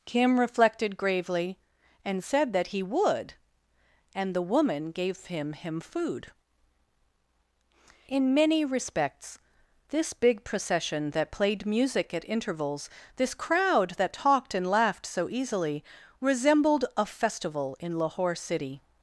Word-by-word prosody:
Kim 250 +1 +4
reflected 225 -4 +3
gravely, 185 -1 -1 0.5
and 190 -2 -3
said 280 +2 +1
that 180 -1 +1
he 195 +1 -4
would, 275 - 0 0.8
and 190 -1 -3
the 180 - +1
woman 185 - +1
gave 180 +2 -4
him 150 -4 -6
him 165 +1 -7
food. 340 - -6 1.8
In 265 0 +2
many 310 +1 +5
respects, 260 -3 -3 0.5
this 315 +2 -1
big 240 -2 +3
procession 165 -7 -2
that 155 0 -1
played 210 0 0
music 225 -3 0
at 165 -1 -5
intervals, 155 - -4 0.3
this 255 -1 0
crowd 330 - +3
that 190 -3 0
talked 275 -6 +3
and 180 -1 -1
laughed 210 -1 +3
so 175 -2 -3
easily, 190 - -3 0.4
resembled 295 +2 +4
a 210 - +3
festival 165 - -3
in 170 -1 -5
Lahore 170 +2 -1
city. 140 -6 -5
200 Hz, 125 wpm, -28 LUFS, 170-255 Hz, 1.8 s, many